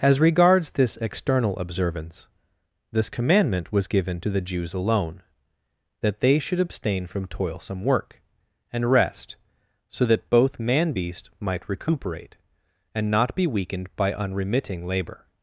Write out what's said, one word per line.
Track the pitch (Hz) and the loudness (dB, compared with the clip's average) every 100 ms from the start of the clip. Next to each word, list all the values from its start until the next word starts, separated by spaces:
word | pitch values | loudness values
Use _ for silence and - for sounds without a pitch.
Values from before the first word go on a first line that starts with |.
As | 139 135 | 4 4
regards | 160 165 175 185 165 | 4 6 6 4 2
this | - 127 - | 0 0 0
external | 113 - - 131 113 95 | -6 -4 0 2 2 -2
observance, | 87 87 87 82 80 - - _ _ _ _ _ _ | -4 0 0 -2 -10 -16 -20 _ _ _ _ _ _
this | 110 110 | -2 -2
commandment | - 123 190 147 92 82 | -2 2 4 4 0 0
was | 101 95 | 0 2
given | 98 90 87 | 0 0 -4
to | 107 | -2
the | 98 | -2
Jews | 90 90 85 | -2 -4 -4
alone, | 95 98 110 82 90 _ _ _ _ _ _ _ _ | -4 0 0 -2 -8 _ _ _ _ _ _ _ _
that | 107 - | -4 0
they | 131 147 | 2 2
should | - 180 | 0 -2
abstain | 175 - 110 95 | -2 -4 -4 -4
from | 90 101 92 | -4 -6 -6
toilsome | - 90 80 - 92 | -4 -4 -6 -10 -6
work, | 107 127 - - _ _ _ _ _ | 0 -2 -2 -20 _ _ _ _ _
and | 120 120 | -4 2
rest, | 127 92 - - - _ _ _ _ _ | 4 2 -4 -16 -18 _ _ _ _ _
so | - | -2
that | 120 110 _ | 2 2 _
both | 120 131 - | 4 4 0
man | 113 139 170 | 0 0 0
beast | 110 87 85 - _ | -2 -4 -8 -16 _
might | 101 90 - | -4 -4 -4
recuperate, | 98 - 156 95 82 - - _ _ _ _ _ | -4 -2 -2 -2 -8 -12 -20 _ _ _ _ _
and | 107 107 | -4 0
not | 107 123 | 2 0
be | - | 0
weakened | 175 107 92 92 92 - | 0 0 -4 -6 -8 -2
by | 98 | -2
unremitting | - 98 95 98 123 - 87 87 | 0 -4 -2 -2 -2 -2 -8 -2
labor. | 92 85 - _ _ | -4 -4 -10 _ _